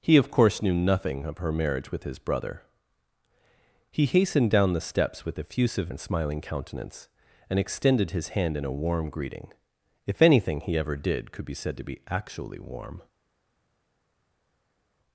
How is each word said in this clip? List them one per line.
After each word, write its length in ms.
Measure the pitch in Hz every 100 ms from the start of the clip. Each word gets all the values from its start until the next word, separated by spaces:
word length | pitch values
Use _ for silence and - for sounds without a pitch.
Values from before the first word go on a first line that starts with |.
He 140 | - 156
of 140 | 131
course 320 | - 110 -
knew 100 | 101
nothing 520 | 87 90 92 80 67
of 120 | 76 76
her 140 | 82
marriage 400 | 80 78 67 -
with 120 | 76
his 140 | 73 65
brother. 460 | - 67 - - _ _ _ _ _ _ _ _ _ _ _ _ _
He 160 | - 143
hastened 420 | 180 190 156 113
down 240 | 104 95
the 80 | 82
steps 440 | - - 76 -
with 120 | - 76
effusive 540 | 76 - 120 - 85
and 120 | 67
smiling 400 | - 85 76 76
countenance, 680 | - 73 67 64 50 - - _ _ _ _
and 80 | 95
extended 540 | 98 - 139 131 90
his 180 | 87 -
hand 260 | 104 87 73
in 80 |
a 80 | 69
warm 380 | 69 82 85 78
greeting, 420 | 76 67 - - - _ _ _ _ -
if 160 | -
anything 380 | 165 135 - 73
he 180 | - 80
ever 180 | 76 71
did 360 | 82 69 55
could 140 | - 73
be 80 |
said 220 | 69 90 67
to 60 |
be 160 | 64 65 -
actually 540 | 92 - - 58 50
warm. 420 | 50 62 52 82 - _ _ _ _ _ _ _ _ _ _ _ _ _ _ _ _ _ _ _ _